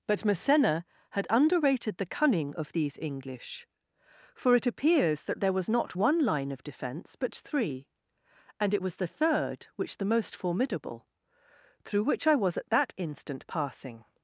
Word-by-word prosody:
But 210 +1 0
Massena 205 - +3 0.3
had 200 - -2
underrated 270 - +3
the 195 - -2
cunning 175 - +1
of 155 -3 -6
these 150 -4 -1
English, 135 - -8 0.7
for 250 -2 +4
it 245 - +1
appears 245 - +3
that - - -4
there 195 -1 +3
was 190 +1 -2
not 230 -5 0
one 295 - +3
line 140 - 0
of 135 -1 -8
defence 145 +2 -8
but 250 - -3
three, 150 - -3 0.7
and 210 -1 +1
it 200 -2 +1
was 185 -1 -4
the 185 - -1
third, 310 - 0
which - - -4
the 200 - -3
most 225 +2 +1
formidable, 185 +9 -3 0.8
through 205 0 0
which 295 +4 0
I 310 - +8
was 190 -10 +1
at - - -5
that - - +3
instant 150 -6 -7
passing. 130 -6 -6
195 Hz, 165 wpm, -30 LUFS, 150-255 Hz, 0.8 s, I